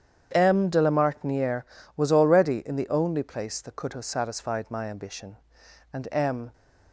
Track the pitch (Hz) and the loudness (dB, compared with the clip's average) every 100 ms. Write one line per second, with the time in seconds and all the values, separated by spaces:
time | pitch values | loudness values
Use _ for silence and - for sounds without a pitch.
0 | _ _ _ 170 185 190 190 165 156 151 | _ _ _ 4 4 4 2 2 4 4
1 | 151 143 143 139 131 123 - - - - | 2 0 -4 -2 -2 -4 -8 -20 -18 -4
2 | 143 156 156 175 160 120 - 139 - 151 | 2 6 8 6 4 -2 -4 -6 -2 0
3 | 170 156 135 127 110 - - - 127 131 | 0 -4 -6 -8 -8 -10 -14 -10 -10 -8
4 | - 127 117 110 - 113 107 113 110 101 | -6 -4 -4 -6 -4 -6 -4 -8 -8 -10
5 | 101 - 98 104 _ _ - - _ 135 | -12 -14 -16 -18 _ _ -20 -20 _ -12
6 | 131 147 143 123 120 _ _ _ _ | -6 -2 -2 -4 -10 _ _ _ _